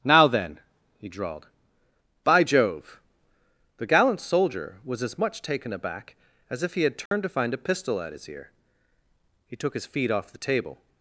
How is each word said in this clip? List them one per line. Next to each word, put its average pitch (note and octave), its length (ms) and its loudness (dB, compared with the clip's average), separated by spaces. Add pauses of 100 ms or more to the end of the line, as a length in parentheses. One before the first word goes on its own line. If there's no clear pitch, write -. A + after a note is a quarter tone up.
Now D3+ 240 8
then," F#2 320 -2 (380)
he G#2 120 -14
drawled," F2 380 -10 (760)
By E3+ 200 6
Jove!" A#2 560 2 (760)
The A2+ 100 -8
gallant F#3+ 340 4
soldier G2+ 640 -2
was B2 180 -4
as A#2+ 160 -6
much G3 240 -4
taken C3 300 -6
aback F#2 440 -10 (340)
as B2+ 140 -6
if F3 100 -6
he F3+ 80 -2
had C#3 160 0
turned G3+ 260 -4
to F#3 60 -6
find B2 260 -2
a C3+ 60 -4
pistol B2 420 -2
at D#2+ 120 -8
his D2 160 -16
ear. C#2+ 220 -14 (960)
He B2 100 -14
took C#3+ 160 -4
his - 140 -8
feet B2+ 240 -2
off G2+ 220 -2
the - 60 -20
table. G2+ 400 -4 (220)